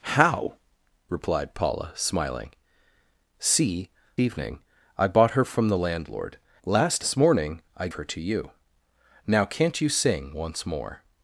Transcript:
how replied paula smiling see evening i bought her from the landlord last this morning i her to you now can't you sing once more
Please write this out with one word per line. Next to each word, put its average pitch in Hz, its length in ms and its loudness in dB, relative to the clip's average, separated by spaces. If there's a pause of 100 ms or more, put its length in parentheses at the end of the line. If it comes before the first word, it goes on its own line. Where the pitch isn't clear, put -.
how - 540 2 (540)
replied 82 440 -2
paula - 420 -2
smiling 65 560 -2 (880)
see 95 500 0 (300)
evening 73 420 -2 (360)
i 98 100 4
bought 113 260 6
her 131 120 2
from 110 240 0
the 98 100 2
landlord 85 600 -4 (260)
last 113 400 0
this - 180 -4
morning 101 440 2 (160)
i 92 160 -6
her 76 100 -10
to 82 180 -10
you 95 300 -4 (760)
now 104 200 4
can't - 340 0
you 151 100 0
sing 73 440 -2
once 82 320 -6
more 71 360 -6 (220)